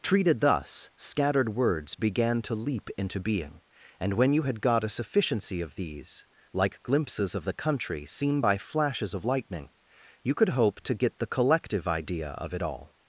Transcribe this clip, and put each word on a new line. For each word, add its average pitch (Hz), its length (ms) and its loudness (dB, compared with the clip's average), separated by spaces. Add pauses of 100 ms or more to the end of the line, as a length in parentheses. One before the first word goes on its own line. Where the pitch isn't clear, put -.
Treated 175 400 2
thus, 104 540 0
scattered 139 540 0
words 101 460 0
began 117 480 0
to 120 120 -4
leap 120 420 -4
into 98 220 -2
being, 90 420 -4 (380)
and 98 140 0
when 127 200 4
you 151 100 2
had 127 180 -4
got 117 220 2
a 107 60 -4
sufficiency 110 720 -2
of 78 140 -8
these, 76 500 -8 (280)
like 95 300 0
glimpses 127 520 0
of 82 100 -4
the 92 80 0
country 92 520 -2
seen 143 360 0
by 104 180 4
flashes 131 580 -2
of 95 120 -4
lightning, 113 460 -2 (520)
you 135 120 0
could 214 160 4
hope 117 300 4
to - 140 -2
get 117 240 0
the 117 80 -2
collective 127 600 2
idea 80 460 -2
of 80 200 -8
it 90 100 -4
all. 73 320 -6 (140)